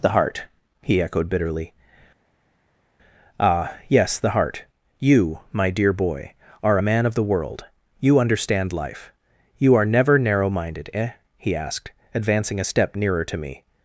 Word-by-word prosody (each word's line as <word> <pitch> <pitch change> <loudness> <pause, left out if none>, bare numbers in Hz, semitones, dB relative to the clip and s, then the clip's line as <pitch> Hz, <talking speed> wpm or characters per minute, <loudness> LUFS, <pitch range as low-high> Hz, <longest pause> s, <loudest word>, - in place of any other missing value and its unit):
"The - - +2
heart," - - 0 0.4
he 90 - +1
echoed 80 -1 -2
bitterly. 80 -3 -4 1.6
"Ah! 85 -2 +1
yes - - +4
the - - 0
heart. - - -1 0.4
You, 120 - +4
my 95 -3 0
dear 100 +1 +2
boy, 90 -7 -4 0.3
are 105 -2 +3
a 95 - +3
man 110 +4 +2
of 115 - -2
the 115 - +1
world. 100 -1 -3 0.3
You 140 +1 +6
understand 110 -6 0
life. 85 - -8 0.5
You 130 -2 +6
are 105 - +4
never 130 +6 +5
narrow 100 -5 +1
minded 85 -5 -6
eh?" 110 +4 -3 0.3
he - - -3
asked, - - -6 0.2
advancing 105 -2 -1
a 95 - -3
step 100 - 0
nearer 95 -5 -1
to - - -6
me. 70 -4 -10
100 Hz, 155 wpm, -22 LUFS, 85-115 Hz, 1.6 s, You